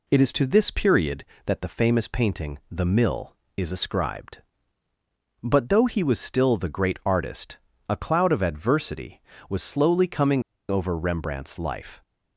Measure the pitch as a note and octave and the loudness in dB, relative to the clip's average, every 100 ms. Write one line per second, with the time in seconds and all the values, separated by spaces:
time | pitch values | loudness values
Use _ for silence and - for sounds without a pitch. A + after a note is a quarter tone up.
0 | _ C3+ C3 - C3 F#3+ - - G#3 D3 | _ 2 4 2 2 4 2 0 2 2
1 | D2 C#2+ - - - G2 F2 - A#2 A#2 | 0 -6 -12 -10 -4 -4 -6 0 2 2
2 | - - A2+ - D2+ D2 _ E2 F2 G#2 | 0 -2 -2 -2 -8 -10 _ -2 0 2
3 | A2 A#1+ - _ _ - E2+ F2+ - F#2+ | 2 -2 -10 _ _ -6 -4 -4 -4 -2
4 | C#2 G#1 - - _ _ _ _ _ _ | -4 -6 -16 -20 _ _ _ _ _ _
5 | _ _ _ _ A#2+ C#3 B2 G#3 B3 G#3+ | _ _ _ _ 2 2 4 4 4 2
6 | D#3 A2+ - B2+ C3 A2 F2 D2 F#2+ - | 0 0 0 2 2 2 -2 -2 -2 0
7 | - F#2 C2 - - - _ _ - G#2 | 0 0 -2 -10 -12 -14 _ _ -6 -6
8 | - E3 F3+ B2+ F2+ D2+ G2+ D3+ - D2 | 0 0 2 2 0 -2 0 0 0 -10
9 | B1 - _ - - F#2+ - C#3+ D3+ F3 | -12 -16 _ -20 -6 -6 -4 2 2 4
10 | F3+ - C#3+ C#3 - _ - G2 F2+ E2+ | 0 2 2 2 -2 _ -2 -2 0 -2
11 | F2 E2+ D2+ C#2 C2+ - D#2+ A#1 - - | -2 -2 -4 -6 -8 -6 -6 -6 -12 -20
12 | _ _ _ | _ _ _